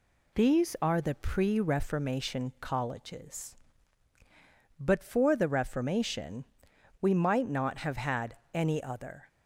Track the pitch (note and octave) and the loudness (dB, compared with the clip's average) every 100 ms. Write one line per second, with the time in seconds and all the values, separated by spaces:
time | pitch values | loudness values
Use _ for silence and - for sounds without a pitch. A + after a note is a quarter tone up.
0 | _ _ _ - A#3+ D#4 E4+ - D#3 E3+ | _ _ _ 2 4 6 2 0 2 2
1 | D3+ C#3 - - G3 G#3+ F3+ C#3+ - D3+ | 0 -2 -2 0 2 2 2 0 0 -2
2 | C#3 C3 - C3+ B2+ - - B2+ A#2+ - | -2 -2 -4 -4 -6 -8 -4 -2 -2 -8
3 | - - D3 - - - - _ _ _ | -12 -14 -12 -14 -14 -18 -20 _ _ _
4 | _ _ - - - _ _ - C#3 F#3+ | _ _ -20 -20 -20 _ _ -6 0 0
5 | - A#3+ C#4 D4 E3 C#3 B2+ C3 B2 G3+ | 2 2 4 4 2 2 0 -2 -2 0
6 | A#3 - D2+ A2 - _ - _ - _ | -2 -6 -8 -12 -14 _ -20 _ -20 _
7 | G3 F#3 F3 A3 B3+ C#3 C3 - D#3+ B2+ | 2 4 4 2 2 0 0 -2 -4 -4
8 | C3+ B2 A#2 - _ E3 D#3+ D#3 C3+ B2 | -2 -2 -4 -10 _ -2 0 0 -4 -10
9 | C3 - - _ | -10 -14 -20 _